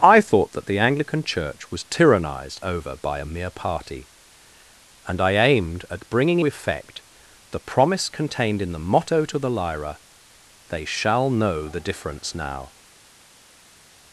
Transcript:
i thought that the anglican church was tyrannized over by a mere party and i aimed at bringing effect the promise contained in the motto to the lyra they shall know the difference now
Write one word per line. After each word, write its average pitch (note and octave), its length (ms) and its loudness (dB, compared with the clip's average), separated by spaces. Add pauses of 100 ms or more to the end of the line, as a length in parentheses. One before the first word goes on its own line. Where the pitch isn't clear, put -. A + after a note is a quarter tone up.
i G#3 160 10
thought G#2+ 340 2
that - 120 -8
the G2 140 -2
anglican C#3+ 440 2
church - 460 -6
was - 140 -8
tyrannized D2+ 800 2
over E2 320 -6
by D2 240 -6
a C#2+ 60 -10
mere E2+ 260 -8
party D2 580 -8 (960)
and F#2 160 -2
i F#2+ 120 4
aimed G2+ 580 2
at - 180 -12
bringing D#3 360 2
effect - 560 -6 (520)
the - 80 -6
promise E3+ 480 0
contained A2+ 520 -2
in F2 120 -4
the D#2+ 80 -8
motto D3+ 460 0
to D3+ 120 -6
the C3+ 120 -2
lyra D#2 500 -4 (680)
they D#2 160 -6
shall B2 460 0
know F#2 380 0
the E2 120 -8
difference - 540 -8
now C#2 380 -8 (1400)